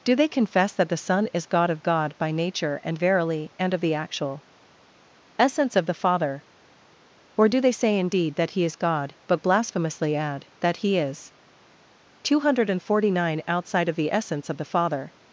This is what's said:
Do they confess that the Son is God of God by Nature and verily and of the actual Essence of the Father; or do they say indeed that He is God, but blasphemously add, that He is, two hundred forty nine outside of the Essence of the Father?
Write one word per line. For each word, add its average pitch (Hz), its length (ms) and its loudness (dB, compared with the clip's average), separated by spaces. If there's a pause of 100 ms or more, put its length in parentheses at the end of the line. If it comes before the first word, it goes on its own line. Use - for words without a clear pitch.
Do 247 120 4
they 294 120 4
confess 208 460 0
that 170 160 0
the 170 80 -2
Son 202 340 0
is 170 140 -4
God 175 240 2
of 156 140 -4
God 156 340 0
by 156 140 -2
Nature 160 520 -2
and 165 140 -4
verily 165 600 0
and 185 140 0
of 175 80 -2
the 165 120 0
actual 147 520 -6 (920)
Essence 269 380 0
of 170 120 2
the 180 60 -2
Father; 165 520 -2 (920)
or 214 120 6
do 247 100 2
they 254 140 4
say 214 260 0
indeed 175 380 0
that 165 140 -2
He 180 120 0
is 165 140 -2
God, 151 400 -2 (100)
but 170 160 0
blasphemously 170 720 0
add, 147 320 -6 (140)
that 170 160 0
He 196 200 0
is, 151 360 -4 (920)
two 294 160 2
hundred 247 320 2 (100)
forty 208 340 2
nine 165 300 0
outside 175 440 0
of 160 80 -4
the 156 120 0
Essence 180 400 -4
of 147 80 -6
the 151 60 -8
Father? 156 520 -2 (180)